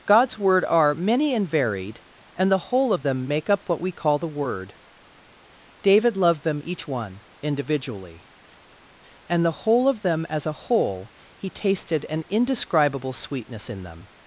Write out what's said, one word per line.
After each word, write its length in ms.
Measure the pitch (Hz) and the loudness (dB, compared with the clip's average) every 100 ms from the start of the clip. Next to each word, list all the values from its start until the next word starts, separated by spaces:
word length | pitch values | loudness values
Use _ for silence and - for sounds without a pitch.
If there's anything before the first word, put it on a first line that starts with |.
God's 320 | - 214 262 - | 4 4 4 0
word 280 | 196 185 | 2 2
are 300 | - 165 147 | 2 2 2
many 380 | 147 185 247 302 | 2 0 2 2
and 140 | 240 180 | 0 0
varied, 540 | 156 120 98 95 110 - - - | 0 0 -2 -6 -12 -20 -20 -18
and 160 | - 190 | -2 2
the 60 | 190 | 2
whole 360 | - 254 262 | 0 0 2
of 120 | 180 | 0
them 240 | 139 131 131 | 0 -2 -2
make 220 | 151 - | -2 0
up 200 | 202 - | -2 0
what 120 | 165 | -2
we 120 | 185 | -2
call 260 | - 156 147 | -2 0 0
the 100 | 160 | -2
word": 460 | 147 139 98 95 - - - - - - - - - - - | -4 -4 -4 -8 -16 -20 -20 -20 -20 -20 -20 -20 -20 -20 -2
David 360 | 196 202 233 190 | 4 4 4 2
loved 240 | 175 160 | 2 2
them 180 | 160 147 | -2 -4
each 240 | 156 180 - | -6 -8 -6
one, 340 | 127 104 95 - - | -6 -6 -10 -20 -8
individually, 880 | 147 143 131 151 131 104 92 82 - - - - - - - - - - - | -4 -2 -2 -2 -2 -10 -12 -16 -20 -20 -20 -20 -20 -20 -20 -20 -20 -20 -2
and 160 | 175 | 2
the 60 | 170 | 2
whole 360 | 160 - 240 262 | 0 2 4 4
of 140 | 226 | 0
them 260 | 185 160 160 | 0 -2 -2
as 160 | 156 | -4
a 80 | 156 | -4
whole; 600 | 147 - 233 123 95 98 - - - | -8 0 2 2 -2 -10 -18 -20 -10
he 120 | 190 | -10
tasted 560 | - 202 190 - 160 - | -2 0 0 -2 -4 -2
an 160 | 156 - | -6 -2
indescribable 840 | 214 240 233 - 165 147 135 131 | 0 0 0 0 2 2 0 -6
sweetness 560 | 127 - 139 110 113 - | -8 -6 -6 -6 -10 -8
in 140 | 98 | -8
them. 260 | 90 82 101 - | -8 -14 -18 -20